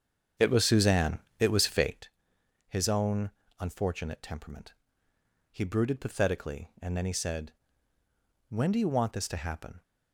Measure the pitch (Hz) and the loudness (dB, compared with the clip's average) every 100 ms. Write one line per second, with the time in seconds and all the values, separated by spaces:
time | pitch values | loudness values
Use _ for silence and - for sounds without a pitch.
0 | _ _ _ _ 110 117 - 110 101 92 | _ _ _ _ 4 4 4 6 6 4
1 | 78 - _ _ 110 101 - - 71 - | 2 -2 _ _ 2 4 2 2 0 -2
2 | - _ _ _ _ _ _ 101 101 104 | -20 _ _ _ _ _ _ -2 0 0
3 | 104 104 104 _ _ _ 92 - 95 - | 0 -2 -4 _ _ _ -8 -2 -4 -2
4 | 78 - - 78 - 76 - _ _ _ | -8 -8 -10 -12 -12 -16 -18 _ _ _
5 | _ _ _ _ _ - 95 110 120 135 | _ _ _ _ _ -6 -2 0 0 -2
6 | - - 98 90 78 71 85 _ 90 90 | -6 0 0 0 -6 -10 -12 _ -4 -2
7 | 92 90 90 80 78 _ _ _ _ _ | -2 -2 -4 -6 -8 _ _ _ _ _
8 | _ _ _ _ _ 110 151 226 196 135 | _ _ _ _ _ -2 0 0 0 0
9 | 117 101 - 87 82 78 - - _ _ | 0 -2 -6 -6 -6 -8 -12 -18 _ _
10 | _ | _